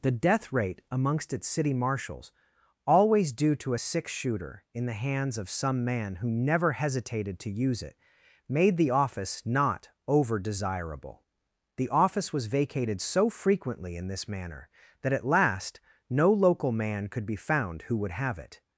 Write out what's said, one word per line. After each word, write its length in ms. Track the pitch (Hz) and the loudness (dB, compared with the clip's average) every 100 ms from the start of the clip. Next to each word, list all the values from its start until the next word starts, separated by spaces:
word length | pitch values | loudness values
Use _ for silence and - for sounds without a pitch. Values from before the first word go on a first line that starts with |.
The 100 | 131 | 0
death 400 | 120 170 214 - | 2 4 2 2
rate 300 | 131 98 87 _ | 0 0 -4 _
amongst 400 | 127 135 151 - | 0 2 0 -2
its 160 | 113 - | -6 -2
city 260 | - 147 | 0 0
marshals 580 | 127 127 135 - 65 - _ _ _ _ _ - | 2 0 -2 -6 -12 -16 _ _ _ _ _ 4
always 440 | 170 214 214 165 | 6 8 4 2
due 240 | 113 151 147 | 2 2 2
to 180 | 135 | 0
a 40 | 120 | -2
six 340 | - 170 - | -2 -4 -4
shooter 500 | - 135 107 73 98 _ | -4 -2 -2 -6 -12 _
in 120 | 117 | -6
the 80 | 123 | -4
hands 440 | 104 135 135 135 113 | -2 -2 -2 -2 -4
of 120 | 95 | -6
some 340 | - 139 131 | -2 0 0
man 340 | 120 123 104 90 | 0 -2 -4 -4
who 140 | 117 | -2
never 420 | 113 131 165 170 | 0 2 2 0
hesitated 680 | 123 147 131 - 113 98 90 | 0 -2 -2 -4 -4 -4 -6
to 100 | 107 | -6
use 320 | 101 131 117 | -2 0 0
it 140 | 73 _ _ _ _ _ - | -6 _ _ _ _ _ -4
made 300 | 139 185 170 | 2 2 4
the 140 | 151 | 2
office 520 | 131 135 - 95 - | 4 2 -2 -6 -6
not 440 | 110 131 139 98 - _ - | -2 2 2 -2 -10 _ 2
over 320 | 147 120 110 | 2 4 -2
desirable. 840 | 101 98 98 95 82 71 69 53 _ _ _ _ _ | -2 -2 -2 -2 -6 -8 -12 -18 _ _ _ _ _
The 140 | - 131 | -4 0
office 440 | 143 185 202 - | 4 2 2 -2
was 140 | 151 110 | -4 0
vacated 540 | 139 147 143 117 98 | 0 0 0 -2 -2
so 280 | - 185 220 | 0 2 2
frequently 680 | - 190 196 131 113 90 85 | 0 0 0 -2 -8 -8 -6
in 100 | 92 | -6
this 220 | 95 - | -6 -6
manner 400 | 98 87 71 - _ - _ | -8 -8 -12 -18 _ -20 _
that 120 | 135 | -2
at 140 | 131 123 | 0 2
last 540 | 175 160 92 - - _ _ _ | 2 2 0 -8 -14 _ _ _
no 240 | 127 170 | 2 4
local 380 | 214 185 175 139 | 6 4 4 0
man 380 | 113 107 104 101 | 0 -2 -2 -4
could 180 | 123 104 | -4 -4
be 100 | 107 | -6
found 460 | - 151 98 82 | -2 -2 0 -6
who 140 | - 113 | -4 -2
would 160 | 101 | -2
have 260 | 87 135 85 | -4 -6 -6
it. 220 | 65 - _ | -12 -20 _